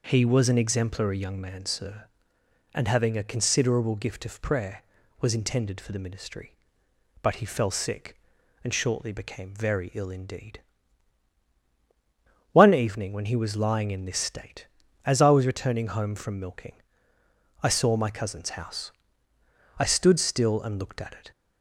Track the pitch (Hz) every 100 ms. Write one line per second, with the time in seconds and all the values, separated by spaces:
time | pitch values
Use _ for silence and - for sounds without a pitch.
0 | - 131 120 131 123 120 110 117 113 -
1 | 104 98 95 95 95 95 95 - 92 104
2 | - _ _ _ _ _ _ - 110 120
3 | 113 110 104 120 - - 127 123 113 110
4 | 110 - - - - 143 95 - _ _
5 | _ - 127 113 101 127 104 95 - 98
6 | 92 95 - - - _ _ _ _ _
7 | _ - 107 - 107 - 117 - - -
8 | - - _ _ _ _ 123 - 123 110
9 | 113 101 101 - 95 98 107 101 87 107
10 | 95 92 92 90 104 - _ _ _ _
11 | _ _ _ _ _ _ _ _ _ _
12 | _ _ _ _ _ 160 202 160 113 104
13 | 98 104 104 117 110 104 107 110 104 95
14 | 92 - - - - - - _ _ _
15 | - 131 147 143 127 - 131 117 113 110
16 | 104 104 - 98 92 - - _ _ _
17 | _ _ _ _ _ _ 120 - 123 113
18 | 107 - 107 78 - - 82 - - _
19 | _ _ _ _ _ _ _ - 131 -
20 | 180 170 - - 113 107 113 101 98 -
21 | - - - _ _ _